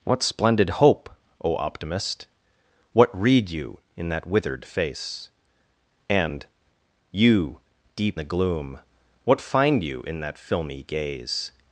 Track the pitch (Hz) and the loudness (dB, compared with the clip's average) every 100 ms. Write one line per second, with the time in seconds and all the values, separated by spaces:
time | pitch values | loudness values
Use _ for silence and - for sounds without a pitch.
0 | - 127 - - 113 110 92 - 143 107 | 0 0 -2 2 2 4 2 6 4 4
1 | - - _ _ 82 80 78 - 78 87 | -4 -20 _ _ -4 -2 -4 -6 -6 -4
2 | - - - _ _ _ _ _ _ 110 | -4 -10 -16 _ _ _ _ _ _ 6
3 | 120 95 110 131 95 82 64 - _ - | 6 4 4 4 2 -8 -8 -14 _ -8
4 | 85 80 85 101 76 65 - - 80 64 | -4 -4 0 0 0 -8 -6 -4 -4 -6
5 | - - - _ _ _ _ _ _ _ | -12 -14 -16 _ _ _ _ _ _ _
6 | - 101 80 71 - _ _ _ _ _ | -2 0 0 -6 -12 _ _ _ _ _
7 | _ 95 117 107 76 62 _ _ _ - | _ 2 4 4 0 -8 _ _ _ -4
8 | 104 80 73 87 92 82 69 67 _ _ | -4 -4 -6 -2 0 -2 -6 -14 _ _
9 | _ _ - 135 - 135 143 139 78 64 | _ _ 0 0 2 0 2 2 -2 -6
10 | - 80 76 - - 92 78 69 69 78 | -8 -8 -8 -12 -4 -2 -2 -8 -6 -6
11 | 73 67 60 - - _ _ | -4 -8 -8 -8 -8 _ _